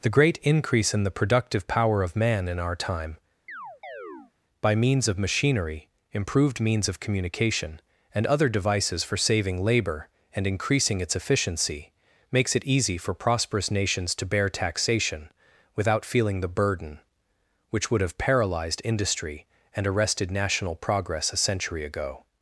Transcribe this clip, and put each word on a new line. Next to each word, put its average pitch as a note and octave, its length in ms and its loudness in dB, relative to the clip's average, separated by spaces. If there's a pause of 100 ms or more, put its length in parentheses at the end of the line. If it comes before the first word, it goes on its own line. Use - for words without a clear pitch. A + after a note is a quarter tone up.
The B2 80 2
great D3 320 6
increase C#3+ 540 2
in G#2 80 2
the F#2+ 80 0
productive A2 560 0
power A2 340 2
of F2 140 -2
man A2 320 2
in F2 100 -4
our F2 180 -2
time, D#2+ 420 -6 (1500)
by G#2+ 120 4
means B2 320 2
of F#2+ 120 0
machinery, F#2+ 720 0 (200)
improved C3 480 2
means A2 300 2
of F#2 100 -6
communication, F#2+ 800 -2 (340)
and A2 100 2
other D3 240 4
devices G2+ 540 0
for - 160 -4
saving F#2+ 440 0
labor G2 460 0 (260)
and G2 120 -2
increasing G2 540 0
its F2 140 -4
efficiency, E2+ 800 -2 (380)
makes B2+ 240 2
it B2 100 0
easy C3 320 2
for F#2 160 -4
prosperous A2+ 560 0
nations G2 460 -2
to - 100 -6
bear G2 240 0
taxation F2 800 -2 (460)
without G#2+ 280 2
feeling G#2 380 2
the F2+ 80 -2
burden F2 500 -2 (680)
which - 220 -2
would A2 100 4
have F2+ 160 -2
paralyzed F#2 680 0
industry F#2+ 640 -2 (320)
and G2+ 100 0
arrested G2+ 440 0
national G2 440 -2
progress F2+ 560 -2
a G2 60 -6
century F2 480 -2
ago. D2 400 -8 (160)